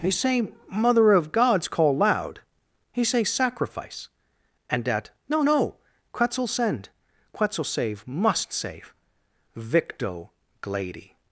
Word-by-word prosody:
"He 180 Hz, -, +1 dB
say 240 Hz, +4 st, +1 dB, 0.2 s
Mother 225 Hz, +1 st, +5 dB
of 170 Hz, -6 st, +4 dB
Gods 230 Hz, -5 st, +3 dB
call 150 Hz, -4 st, +3 dB
loud! 210 Hz, +8 st, +1 dB, 0.5 s
He 245 Hz, -, +1 dB
say 230 Hz, -1 st, +2 dB
sacrifice, 250 Hz, +3 st, -2 dB, 0.6 s
and -, -, 0 dB
dat -, -, -2 dB, 0.2 s
no, 310 Hz, 0 st, +1 dB
no! 295 Hz, +1 st, +2 dB, 0.4 s
Quetzal' 240 Hz, +1 st, 0 dB
send 235 Hz, 0 st, -1 dB, 0.5 s
Quetzal' 210 Hz, -8 st, -1 dB
save 105 Hz, -3 st, -3 dB
MUST 185 Hz, -, 0 dB
save -, -, -6 dB, 0.6 s
Victo, 110 Hz, -, -2 dB, 0.3 s
Glady!" 100 Hz, -2 st, -7 dB
210 Hz, 115 wpm, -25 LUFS, 150-240 Hz, 0.6 s, Mother